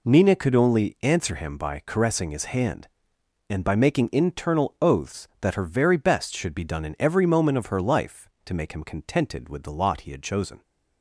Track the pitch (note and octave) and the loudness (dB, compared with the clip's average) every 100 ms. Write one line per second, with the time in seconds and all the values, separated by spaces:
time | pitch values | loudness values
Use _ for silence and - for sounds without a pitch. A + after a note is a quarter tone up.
0 | A#2+ C#3+ G3 F#3 C#3 B2 B2 A2+ G#2 - | 6 6 6 4 2 4 4 4 0 -2
1 | B2+ E3 - E2+ D#2 C#2+ D2+ D2 - G#2 | 0 0 0 -6 -8 -6 -8 -8 -6 -2
2 | A2+ - E2+ D2 - B2+ A#2+ G1+ - _ | 0 -2 -6 -8 -6 -4 -4 -4 -16 _
3 | _ _ _ _ _ G2 F#2 G2+ C#3 C#3 | _ _ _ _ _ -2 0 4 4 2
4 | A#2 C3 F3 - - D#3+ C#3 _ E3+ G#2 | 0 2 0 -2 -2 0 -2 _ 2 2
5 | C2+ - - _ G2 - F2 G2+ E3 F3 | -2 -14 -20 _ -4 -2 -4 0 2 2
6 | F#3 G#2+ - - F#2 D#2+ D#2+ E2 D#2 - | 2 0 -4 -8 -8 -8 -6 -6 -6 -2
7 | D3+ F#3 F3+ E3 D#3 C3+ - G2 F#2+ C#3+ | 0 2 2 4 2 0 -2 -2 0 0
8 | - - - _ - F2 D#2 D#2+ - D#2+ | -2 -12 -20 _ -8 -6 -6 -10 -10 -12
9 | - F3 D3+ C2+ A#1+ D2 - D2 F#2+ - | -4 -4 -2 -6 -10 -12 -10 -2 -2 -2
10 | - C#2 - G2 F#2 - _ _ _ _ | -10 -14 -6 -4 -6 -12 _ _ _ _